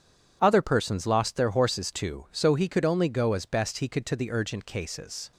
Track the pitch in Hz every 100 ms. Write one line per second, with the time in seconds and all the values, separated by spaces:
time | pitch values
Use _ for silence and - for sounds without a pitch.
0 | _ _ _ _ 190 208 - 123 - 98
1 | 110 110 113 - 120 110 123 - 92 -
2 | 92 71 - - 160 147 185 185 160 175
3 | 170 123 117 98 - 113 107 - 131 147
4 | - 123 120 117 107 107 - 107 80 -
5 | - - -